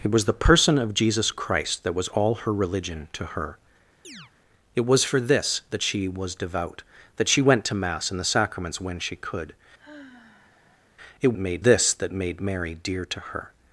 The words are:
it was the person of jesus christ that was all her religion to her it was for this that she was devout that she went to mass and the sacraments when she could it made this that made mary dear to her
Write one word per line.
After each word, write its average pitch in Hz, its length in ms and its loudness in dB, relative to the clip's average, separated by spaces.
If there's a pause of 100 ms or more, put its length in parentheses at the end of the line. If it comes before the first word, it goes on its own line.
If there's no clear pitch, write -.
it 104 80 0
was 107 140 4
the 110 80 2
person 160 460 6
of 107 160 -2
jesus 110 340 2
christ - 540 -4
that 85 120 -2
was 90 120 -2
all 107 280 2
her 110 180 -4
religion 87 600 -4
to - 140 -8
her 76 320 -8 (1160)
it 120 100 0
was 131 180 6
for - 160 0
this 120 520 0
that 107 100 -6
she 98 260 -2
was 92 280 -6
devout 87 480 -6 (320)
that - 140 0
she - 120 4
went 131 240 6
to - 100 -2
mass 90 360 -2
and 92 80 -4
the 90 60 -6
sacraments 95 540 -2
when 90 200 -6
she - 160 -8
could 80 400 -10 (1600)
it 127 160 4
made 90 300 -4
this 110 320 6
that 90 180 -6
made 90 300 -4
mary 90 340 -4
dear 90 300 -6
to - 160 -10
her - 320 -12 (200)